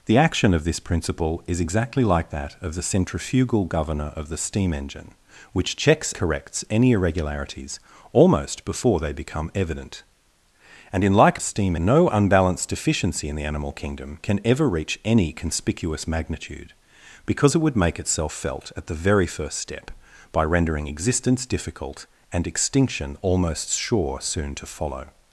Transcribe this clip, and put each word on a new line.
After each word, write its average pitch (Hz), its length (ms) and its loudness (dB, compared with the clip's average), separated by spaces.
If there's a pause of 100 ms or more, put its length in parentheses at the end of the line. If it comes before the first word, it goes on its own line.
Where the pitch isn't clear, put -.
The 110 120 4
action 131 380 4
of 78 80 0
this 82 160 -2
principle 82 640 -2
is 87 140 -4
exactly 110 440 0
like 90 280 2
that 71 280 -8
of 85 140 -6
the 87 80 -6
centrifugal 110 840 0
governor 76 500 -4
of 78 140 -10
the 80 80 -6
steam 92 360 0
engine, 71 400 -10 (400)
which - 220 -2
checks - 380 2
corrects - 560 -4
any 120 220 4
irregularities 76 880 -2 (320)
almost 117 520 6
before 95 360 0
they 73 120 -4
become 76 440 -6
evident; 78 480 -6 (880)
and 95 100 2
in 98 120 4
like 139 280 6
steam 92 380 0
no 127 300 4
unbalanced 95 600 4
deficiency - 580 -2
in 73 80 -6
the 76 80 -4
animal 73 300 -4
kingdom 73 480 -10
can 101 240 0
ever 131 240 4
reach 80 340 -2
any 98 300 4
conspicuous - 760 -4
magnitude, 78 640 -6 (540)
because - 280 2
it 170 80 4
would 156 140 0
make 87 240 2
itself 80 320 -4
felt - 460 -8
at - 100 -14
the 87 60 -6
very 90 340 4
first 76 320 -8
step, - 320 -12 (400)
by 80 140 2
rendering 80 420 2
existence 107 640 0
difficult - 580 -8 (260)
and 87 160 -2
extinction 82 760 0
almost 90 500 0
sure 71 480 -2
soon 71 320 -6
to - 140 -12
follow. 67 400 -8 (260)